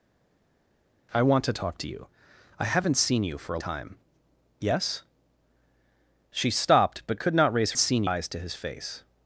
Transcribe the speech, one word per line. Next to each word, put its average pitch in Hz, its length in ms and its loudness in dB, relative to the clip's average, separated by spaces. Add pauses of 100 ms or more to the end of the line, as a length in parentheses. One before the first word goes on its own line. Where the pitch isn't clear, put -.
(1120)
I 120 80 4
want 135 240 6
to 123 60 0
talk 90 260 -4
to 78 100 -8
you. - 200 -12 (500)
I - 60 -2
haven't 160 320 0
seen 117 280 2
you 76 140 -2
for - 160 -8
a 82 60 -4
time." 82 400 -8 (600)
"Yes?" 113 420 -2 (1300)
She - 200 -2
stopped, - 560 4
but 110 120 -4
could 170 160 0
not 156 180 4
raise 113 240 2
seen 117 280 2
eyes 90 240 -2
to 87 100 -8
his 85 160 -8
face. - 480 -12 (240)